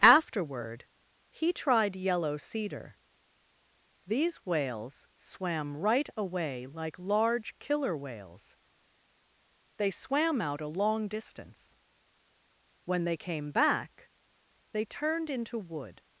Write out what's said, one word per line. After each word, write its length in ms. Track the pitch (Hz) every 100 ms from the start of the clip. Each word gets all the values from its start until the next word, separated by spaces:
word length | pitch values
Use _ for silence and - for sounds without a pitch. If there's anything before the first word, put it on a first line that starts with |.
Afterward 840 | 220 262 - 208 151 131 117 120 - _ _ _ _
he 240 | - 330
tried 420 | - - 233 208
yellow 400 | 185 185 180 156
cedar. 640 | 151 - 220 208 143 107 - _ _ _ _ _ _ _ _ _ _ 180
These 300 | 233 339 -
whales 720 | - 165 135 113 120 - -
swam 600 | _ - - 180 165 147 143
right 320 | 202 247 294 -
away 480 | 190 180 156 127
like 320 | 127 160 160 170
large 600 | 180 208 226 233 220 -
killer 360 | - 294 269
whales. 600 | 156 139 110 92 87 - - _ _ _ _ _ _ _ _ _ _ _ -
They 140 | 202
swam 500 | - - 277 330 277
out 180 | 160 147
a 80 | 151
long 400 | 170 208 220 208
distance. 680 | 214 - - 87 - - _ _ _ _ _ _ _ _ _ _ _
When 180 | - 180
they 120 | 170
came 360 | 170 - 160 147
back 580 | 190 294 139 139 - - _ _ _ _ _ _
they 140 | 214
turned 440 | 220 - 302 330 311
into 300 | 262 233 233
wood. 420 | 175 160 107 - _ _